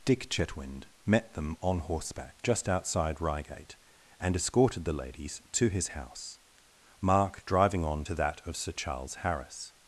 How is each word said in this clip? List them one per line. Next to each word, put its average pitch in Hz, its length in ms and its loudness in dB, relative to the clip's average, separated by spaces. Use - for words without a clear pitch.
Dick - 280 2
Chetwynd 67 560 -4
met 104 300 4
them 80 260 -4
on 92 180 2
horseback - 640 -6
just - 260 0
outside 85 540 0
Reigate, 73 540 -4
and 92 160 2
escorted 110 500 2
the 82 80 -2
ladies 71 580 -8
to - 160 4
his 90 220 0
house, - 500 -12
Mark 95 440 4
driving 95 400 4
on 76 180 -2
to 82 120 -6
that 76 320 -2
of 85 80 -8
Sir - 180 -6
Charles 67 540 -6
Harris. - 460 -4